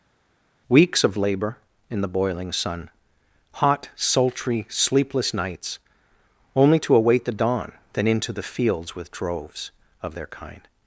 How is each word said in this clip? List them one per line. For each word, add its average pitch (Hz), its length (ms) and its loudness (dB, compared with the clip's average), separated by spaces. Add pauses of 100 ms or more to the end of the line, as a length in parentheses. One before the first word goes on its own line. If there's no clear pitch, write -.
(680)
Weeks 156 360 6
of 98 120 0
labor 101 420 -2 (340)
in 104 100 -2
the 98 60 -2
boiling 90 440 -2
sun. 85 380 -6 (720)
Hot, 143 320 0
sultry, 123 760 -2
sleepless 135 640 0
nights, 92 460 -8 (760)
only 147 240 6
to - 160 2
await 117 300 4
the 120 80 -4
dawn, 113 400 -2 (200)
then 107 140 0
into 113 240 0
the 98 120 -8
fields 90 520 -4
with 87 160 -10
droves 85 600 -8 (300)
of 80 140 -8
their 78 120 -10
kind. 82 340 -16 (260)